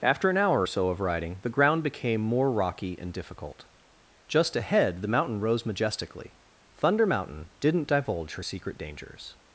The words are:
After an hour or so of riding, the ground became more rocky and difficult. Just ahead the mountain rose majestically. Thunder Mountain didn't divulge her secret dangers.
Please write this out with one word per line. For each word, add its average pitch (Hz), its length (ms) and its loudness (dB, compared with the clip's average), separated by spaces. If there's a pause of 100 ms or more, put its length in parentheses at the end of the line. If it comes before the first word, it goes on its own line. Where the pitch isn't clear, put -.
After 151 300 4
an 180 60 2
hour 175 260 4
or 92 60 2
so 92 240 0
of 90 100 -4
riding, 85 420 -2
the 123 60 -2
ground 143 340 4
became 120 380 -2
more 123 320 2
rocky 92 440 -2
and 87 160 -8
difficult. - 540 -12 (640)
Just 160 260 2
ahead 110 480 2
the 101 60 -2
mountain 117 320 0
rose 113 260 0
majestically. - 720 -4 (400)
Thunder 214 280 2
Mountain 90 440 -2 (100)
didn't 156 300 2
divulge 101 460 -2
her 95 100 -8
secret - 340 -8
dangers. - 600 -14 (180)